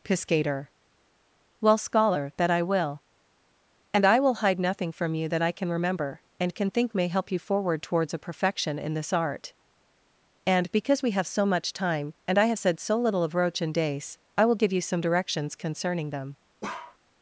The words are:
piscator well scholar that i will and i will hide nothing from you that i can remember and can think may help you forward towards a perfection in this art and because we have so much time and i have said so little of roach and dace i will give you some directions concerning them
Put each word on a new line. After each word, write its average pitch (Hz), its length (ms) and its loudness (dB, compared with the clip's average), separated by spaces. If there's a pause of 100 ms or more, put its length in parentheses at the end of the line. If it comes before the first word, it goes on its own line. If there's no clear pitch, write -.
piscator 147 680 -2 (880)
well 214 180 6
scholar 180 600 0
that 175 140 2
i 175 120 2
will 170 400 -2 (920)
and 202 100 4
i 202 160 6
will 269 160 4
hide 190 240 2
nothing 180 320 0
from 160 220 -2
you 160 160 -2
that 165 140 0
i 170 80 2
can 175 180 -4
remember 170 540 -2 (160)
and 180 160 -2
can 196 160 -2
think 240 240 -2
may 180 120 2
help 180 240 -2
you 185 60 -2
forward 185 460 -2
towards 165 300 0
a 160 60 -6
perfection 170 600 -4
in 156 160 -4
this 156 180 -4
art 165 400 -4 (960)
and 180 240 2
because 269 320 2
we 247 80 2
have 190 160 -2
so 202 180 0
much 185 280 -2
time 160 420 -4 (120)
and 185 120 2
i 208 60 6
have 226 140 0
said 175 220 0
so 220 180 0
little 202 280 2
of 160 100 -4
roach 175 260 0
and 156 140 -2
dace 147 440 -4 (180)
i 208 80 4
will 233 100 4
give 208 160 2
you 185 100 0
some 175 200 -2
directions 165 560 -2
concerning 165 540 -4
them 139 280 -8 (840)